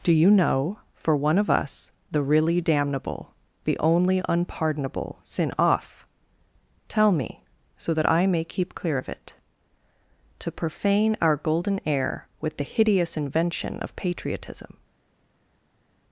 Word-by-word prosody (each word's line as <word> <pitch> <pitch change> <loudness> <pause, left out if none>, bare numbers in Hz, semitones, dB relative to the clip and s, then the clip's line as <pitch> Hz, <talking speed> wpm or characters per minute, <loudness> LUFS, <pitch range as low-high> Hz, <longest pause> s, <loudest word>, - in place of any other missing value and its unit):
Do 170 - +4
you 165 +3 +6
know, 185 -2 +3 0.2
for 155 - +1
one 150 +4 +2
of 205 0 +2
us, 145 - 0 0.2
the 150 - +1
really 155 +4 +3
damnable, 145 -4 -1 0.3
the - - 0
only 180 +4 +3
unpardonable, 155 -5 -2
sin?"" - - -1
off - - +1 0.8
Tell 215 -1 +4
me, 150 - -3 0.3
so 165 - -1
that 155 -1 +2
I 170 +4 +4
may 170 -4 +2
keep 180 +2 -4
clear 160 -6 -1
of 130 - -5
it!"" - - -10 1.0
To - - -4
profane 200 +6 +1
our 155 -2 +4
golden 170 +6 0
air 140 -3 -1
with 155 0 -4
the 145 - -1
hideous 190 +1 +2
invention 160 +4 -1
of - - -7
patriotism." 175 -1 -6
165 Hz, 135 wpm, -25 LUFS, 150-185 Hz, 1.0 s, you